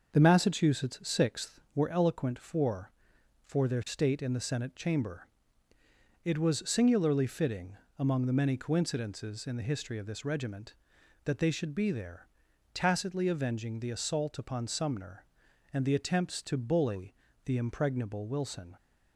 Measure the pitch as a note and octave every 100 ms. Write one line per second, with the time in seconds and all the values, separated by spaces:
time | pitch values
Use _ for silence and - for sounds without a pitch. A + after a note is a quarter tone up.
0 | _ D#3 D#3+ F3+ G3+ - D#3+ C3 B2+ -
1 | - - B2 - - - _ C#3+ D3 E3+
2 | E3+ - C3 A#2+ - E3 C3+ F#2+ F#2 _
3 | _ _ _ _ - C#3 C3 B2 - -
4 | C#3+ C#3+ C3 B2 - B2 B2 - E3+ D#3
5 | G#2+ E2+ - _ _ _ _ _ _ _
6 | _ _ E3+ D#3 E3 D3 - - A#3+ A#3
7 | D#3+ C#3 C3 - D3+ G2+ F#2 G2 _ -
8 | C3+ C3 B2+ C3 C#3 B2+ - E3 F3 C3
9 | A2 G2 A2 G#2+ C3+ A#2+ G#2+ D3 - A2+
10 | G2+ G#2+ C#3+ D3+ B2 G2 A2+ - _ _
11 | _ _ - C#3+ E3 D3+ D#3+ C#3+ G#3 C3
12 | F2 F2 - _ _ _ _ - F3+ F3+
13 | F#3+ F#3 F#3 E3 C3 A#2 A2+ A2+ A#2+ A2+
14 | - D#3 D3+ - - B2+ A#2 - D#3 A2
15 | F#2 F#2 _ _ _ _ _ C#3 C3 C#3
16 | - F3+ F3 - - C#3 A#2 E3+ C3+ G2
17 | F#2+ _ _ _ - B2+ A#2+ - C#3+ B2+
18 | A2 G#2 G#2+ C#3+ C#3 - F2 - _ _
19 | _